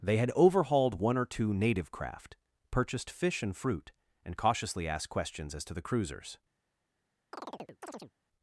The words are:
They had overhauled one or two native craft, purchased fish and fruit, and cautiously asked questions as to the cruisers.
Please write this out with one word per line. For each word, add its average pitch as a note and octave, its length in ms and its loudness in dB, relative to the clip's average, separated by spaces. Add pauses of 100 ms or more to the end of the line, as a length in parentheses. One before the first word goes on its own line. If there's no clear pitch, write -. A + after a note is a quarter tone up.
They G#2 140 2
had B2 140 2
overhauled D3 680 6
one A2+ 160 2
or B2 100 2
two G#2+ 280 0
native G2+ 380 2
craft, - 440 -10 (360)
purchased B2+ 400 -2
fish - 320 -2
and G2 120 -2
fruit, G#2+ 360 -4 (340)
and F2 100 -8
cautiously A2 520 0
asked D#2 220 -4
questions D#2+ 440 -4
as D2+ 120 -8
to E2+ 100 -10
the E2+ 60 -6
cruisers. E2 580 -4 (2000)